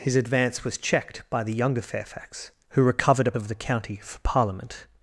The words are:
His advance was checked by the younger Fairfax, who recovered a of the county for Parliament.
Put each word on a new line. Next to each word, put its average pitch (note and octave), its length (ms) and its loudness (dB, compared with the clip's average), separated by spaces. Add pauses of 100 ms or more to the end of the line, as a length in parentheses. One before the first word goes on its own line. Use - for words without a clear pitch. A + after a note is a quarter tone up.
His C3 140 0
advance B2 480 2
was - 160 -6
checked - 500 -2
by A#2 140 -2
the A2 100 -4
younger A#2+ 300 0
Fairfax, - 680 -12 (200)
who - 120 4
recovered B2+ 460 4
a A#2 80 2
of A2 140 -4
the A2+ 60 -6
county A2 420 -4
for - 240 -16
Parliament. G#2+ 680 -2 (160)